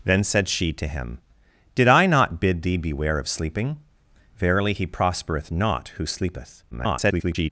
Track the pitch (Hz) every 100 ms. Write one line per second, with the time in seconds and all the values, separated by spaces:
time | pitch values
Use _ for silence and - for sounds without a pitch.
0 | 98 95 101 104 95 - 85 76 73 69
1 | 60 60 _ _ _ _ _ - 123 143
2 | 190 147 127 82 95 87 85 90 80 69
3 | 78 76 - - 80 101 127 151 _ _
4 | _ _ _ - 90 92 101 98 87 -
5 | 92 90 - 78 - 82 107 64 - -
6 | 78 - 90 62 - - _ 60 104 67
7 | 104 90 90 85 78